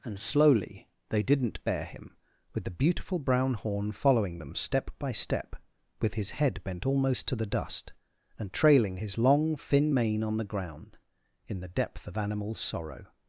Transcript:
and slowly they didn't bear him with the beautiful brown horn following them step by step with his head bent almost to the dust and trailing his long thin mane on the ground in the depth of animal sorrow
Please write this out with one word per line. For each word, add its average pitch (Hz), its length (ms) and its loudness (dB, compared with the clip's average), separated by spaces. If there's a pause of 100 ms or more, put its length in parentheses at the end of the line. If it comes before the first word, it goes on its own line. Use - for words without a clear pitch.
and 101 160 -6
slowly 131 680 4 (200)
they 107 140 2
didn't 131 400 0
bear 87 220 -2
him - 320 -14 (360)
with 104 100 -2
the 92 80 -4
beautiful 160 480 0
brown 131 360 2
horn 101 360 -2
following 104 500 2
them 71 160 -8
step - 420 -2
by 135 140 -6
step - 440 -4 (460)
with 110 120 0
his 107 180 0
head 131 320 0
bent 92 220 -6
almost 135 420 0
to 123 80 -2
the 110 100 -2
dust - 480 -4 (440)
and 98 160 -6
trailing 117 440 6
his 101 220 -4
long 147 380 4
thin 147 400 2
mane 110 300 2
on 110 140 -2
the 107 80 -2
ground 92 520 -8 (500)
in 90 140 -4
the 90 80 -8
depth - 380 -4
of 98 100 -6
animal 104 380 -2
sorrow 80 520 -4 (220)